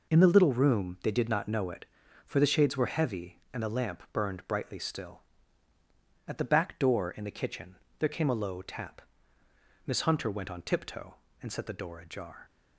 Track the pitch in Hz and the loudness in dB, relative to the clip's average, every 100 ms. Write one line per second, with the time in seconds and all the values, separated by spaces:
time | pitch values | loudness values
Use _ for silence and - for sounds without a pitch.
0 | _ 160 180 190 170 120 143 110 92 92 | _ 6 8 8 6 4 4 4 -2 -2
1 | - 104 113 107 101 110 92 85 - _ | 0 0 0 -2 0 -2 -2 -6 -16 _
2 | _ - _ 139 139 - 143 131 120 - | _ -20 _ 2 2 4 2 2 -2 0
3 | 147 98 87 - _ 123 110 117 113 87 | -2 -4 -10 -16 _ -6 -2 -2 -4 -6
4 | - 117 101 92 - 104 - 95 - - | -6 -2 -2 -4 -4 -4 -4 -10 -10 -10
5 | 87 87 _ _ _ _ _ _ _ _ | -12 -16 _ _ _ _ _ _ _ _
6 | _ _ - 139 135 156 185 - 131 117 | _ _ -12 -4 2 2 2 0 2 4
7 | 90 - 104 - 123 - 92 92 _ _ | 0 -6 -10 -6 -6 -6 -14 -18 _ _
8 | 151 - 151 117 101 92 - - 95 - | -2 0 0 2 -2 -6 -8 -10 -12 -14
9 | - _ _ _ _ _ _ _ - 127 | -20 _ _ _ _ _ _ _ -6 -2
10 | - 160 117 101 92 87 - 175 - - | 0 0 0 -4 -6 -10 -2 -4 -2 -12
11 | 92 - _ _ - - 110 95 90 82 | -14 -20 _ _ -10 -8 -8 -8 -8 -10
12 | 85 - 85 - - _ _ | -12 -12 -12 -16 -20 _ _